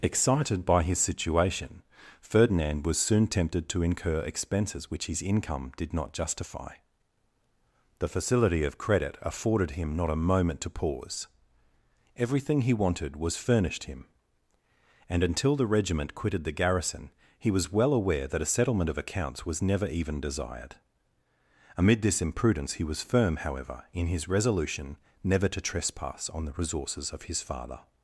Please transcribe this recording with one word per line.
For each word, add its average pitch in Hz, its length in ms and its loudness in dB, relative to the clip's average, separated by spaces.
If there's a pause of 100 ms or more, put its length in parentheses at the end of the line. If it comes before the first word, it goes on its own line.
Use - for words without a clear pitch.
Excited 120 600 2
by 87 160 6
his 85 160 2
situation, 85 840 0 (380)
Ferdinand 82 680 4
was 82 120 2
soon 107 280 4
tempted 85 420 0
to 87 140 0
incur 85 400 0
expenses - 640 -4
which 80 160 -6
his 80 160 -4
income 82 560 -2
did 80 160 -4
not 78 200 -4
justify. - 600 -6 (1200)
The 85 100 -2
facility 90 560 2
of 71 140 -2
credit 87 440 0
afforded 98 500 0
him 78 260 -4
not 85 120 0
a 78 60 0
moment 85 460 2
to 85 80 -6
pause; - 580 -6 (880)
everything 135 460 2
he 127 100 2
wanted 85 460 0
was 82 180 -2
furnished 107 480 2
him; 65 240 -14 (1040)
and 87 120 2
until 127 360 2
the 123 100 2
regiment 92 460 0
quitted 92 320 -2
the 76 120 -6
garrison 90 520 0 (280)
he 117 120 0
was 92 200 2
well 113 220 2
aware 92 340 2
that 78 160 -2
a - 140 -2
settlement 113 320 2
of 73 80 -2
accounts 73 480 -6
was - 180 -4
never 98 240 0
even 76 360 -4
desired. 64 540 -8 (1000)
Amid 104 260 6
this 101 200 2
imprudence 78 580 0
he 87 40 0
was 76 200 -4
firm, 107 320 2
however, 65 560 -8
in 85 160 -2
his 82 220 -2
resolution 92 640 0 (260)
never 92 280 2
to - 100 -4
trespass - 720 -6
on 80 160 -4
the 71 80 -6
resources 76 580 -4
of - 120 -14
his - 180 -6
father. 62 380 -8 (240)